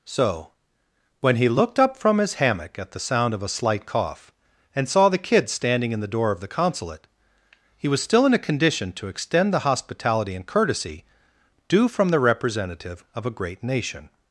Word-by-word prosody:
So, 95 - -2 0.7
when 130 -2 +3
he 125 +1 +3
looked 230 - +1
up 265 0 +4
from 215 -4 +3
his 205 -2 0
hammock 120 - -1
at - - -10
the - - -12
sound 120 -1 0
of 105 -2 -6
a 100 - -5
slight 110 -2 -1
cough, - - -5 0.4
and 135 -1 -1
saw 195 +8 +6
the 185 - +1
Kid 190 +1 +2
standing 120 -1 0
in 110 - -4
the 105 - -5
door 115 +1 -1
of 100 - -5
the 100 - -11
consulate, 105 - -3 0.7
he 145 - -3
was 140 -1 +1
still 235 +4 +5
in 275 - +5
a 230 - +4
condition 145 - 0
to 95 +2 -10
extend 170 - 0
the 165 - 0
hospitality 115 -6 -1
and 95 0 -12
courtesy 75 - -1 0.6
due 220 +8 +4
from 200 -5 +1
the 160 -2 +3
representative 105 - -1
of - - -8
a - - -2
great 95 -3 -9
nation. 115 - -5
120 Hz, 195 wpm, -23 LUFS, 100-170 Hz, 0.7 s, saw